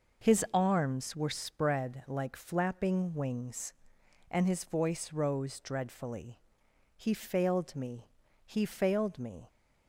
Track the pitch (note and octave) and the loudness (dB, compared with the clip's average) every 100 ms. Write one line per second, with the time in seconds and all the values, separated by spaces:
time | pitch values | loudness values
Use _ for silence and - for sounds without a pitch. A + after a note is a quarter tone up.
0 | _ _ - G#3+ - F#3 F#3+ F#3+ C#3 C3 | _ _ 6 6 4 2 4 4 2 -2
1 | - D3+ D3+ - - - D3+ C#3 B2+ C3 | -4 -4 -4 -4 -10 0 2 2 -2 -8
2 | - C#3 C3 - - E3+ F#3 F#3 F#3+ F#3 | -6 -4 -4 -8 -2 0 0 0 0 2
3 | F3+ D#3 C3+ B2 B2 - - _ - - | 0 0 -2 -2 -6 -10 -12 _ -20 -20
4 | _ _ - F3+ F3+ F3+ - D#3+ E3 E3+ | _ _ -4 2 2 2 -2 0 0 0
5 | - D3+ D3 C#3 C3+ - - C3+ B2 - | -6 0 0 0 -4 -8 -6 -6 -6 -8
6 | B2+ A2+ A#2+ A#2 _ _ _ _ _ _ | -8 -8 -10 -18 _ _ _ _ _ _
7 | A3 G#3 - F#3 F3+ F3+ E3+ C#3 B2 A#2+ | -2 -2 0 2 4 2 -2 -8 -8 -10
8 | - _ _ _ - G#3+ G#3 - F#3+ G#3 | -16 _ _ _ -6 -2 -2 2 2 2
9 | G#3+ F3 A#2+ F#2+ A#2+ _ _ _ | 0 -4 -10 -10 -18 _ _ _